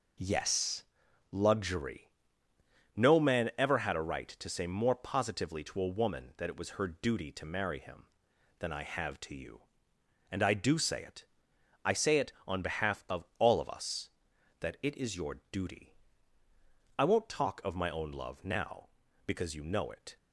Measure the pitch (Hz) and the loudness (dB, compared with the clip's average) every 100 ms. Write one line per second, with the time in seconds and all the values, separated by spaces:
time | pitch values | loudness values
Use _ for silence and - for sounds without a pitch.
0 | _ - 92 82 - - - - - _ | _ -8 0 0 2 0 0 -6 -12 _
1 | _ _ _ 95 104 110 90 90 65 57 | _ _ _ 2 4 4 0 -4 -6 -10
2 | _ _ _ _ _ _ _ _ _ - | _ _ _ _ _ _ _ _ _ 4
3 | 127 160 147 127 117 - 135 131 107 82 | 8 8 8 4 2 2 2 4 2 0
4 | 80 73 62 - - - 87 95 120 123 | 0 -4 -6 -12 -8 -4 -2 2 2 0
5 | - 139 110 - 85 80 76 98 92 95 | 0 -2 -2 -4 -4 -6 -6 -2 -2 0
6 | 113 69 64 - 87 80 85 - 95 82 | 0 -2 -10 -6 -6 -6 -10 -4 -6 -2
7 | 120 110 76 - 78 90 95 71 - - | 0 0 -4 -10 -6 -4 -4 -4 -10 -20
8 | - _ _ _ _ _ 87 76 73 - | -20 _ _ _ _ _ -6 -6 -6 -6
9 | 78 71 - 69 62 53 _ _ _ _ | -6 -8 -12 -12 -12 -18 _ _ _ _
10 | _ _ _ 98 101 104 120 160 - - | _ _ _ 0 2 2 2 2 0 -4
11 | - - - _ _ _ _ _ 98 98 | -8 -18 -20 _ _ _ _ _ 0 2
12 | 151 151 123 - - 95 87 - 107 101 | 4 2 0 -8 -4 -2 -2 0 0 0
13 | - 90 - _ 117 98 62 - - - | -4 -6 -6 _ 6 6 0 -8 -8 -8
14 | - _ _ _ _ _ 82 85 139 143 | -10 _ _ _ _ _ -8 -4 -6 -2
15 | 123 90 73 69 _ 98 90 65 64 - | -6 -4 -6 -8 _ -6 -6 -8 -20 -20
16 | _ _ _ _ _ _ - _ _ - | _ _ _ _ _ _ -20 _ _ 2
17 | 147 220 220 - 110 - 98 90 85 80 | 6 4 2 -2 -2 -2 -6 -2 -2 -2
18 | 78 69 64 - 95 95 - - - _ | -4 -6 -8 -8 -4 -4 -4 -10 -16 _
19 | _ _ - 95 87 78 76 101 65 50 | _ _ -6 -4 -4 -6 -2 -2 -2 -8
20 | - - _ | -16 -20 _